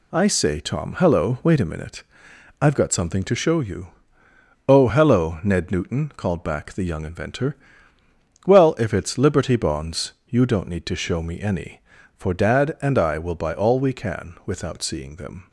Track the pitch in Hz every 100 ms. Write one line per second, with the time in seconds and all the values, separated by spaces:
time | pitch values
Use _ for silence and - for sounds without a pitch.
0 | _ 135 196 - 82 76 - 78 82 -
1 | 180 98 90 127 165 156 80 82 - -
2 | _ _ - - - _ 147 143 98 -
3 | 85 98 92 117 160 165 107 87 90 _
4 | _ _ _ _ _ _ - 139 123 117
5 | 156 104 80 80 101 92 85 92 - 127
6 | 151 - 95 85 87 76 - - 90 78
7 | 78 82 78 - 131 - _ _ _ _
8 | _ _ _ _ - 196 160 - 110 98
9 | - - - 143 127 120 82 73 80 80
10 | - _ _ 120 123 104 - 85 - 87
11 | - 87 82 87 101 90 - - _ -
12 | _ _ 98 87 104 127 143 - 139 123
13 | 82 78 85 82 82 82 107 131 135 123
14 | 101 80 82 - - 92 82 - - 80
15 | 67 73 60 90 -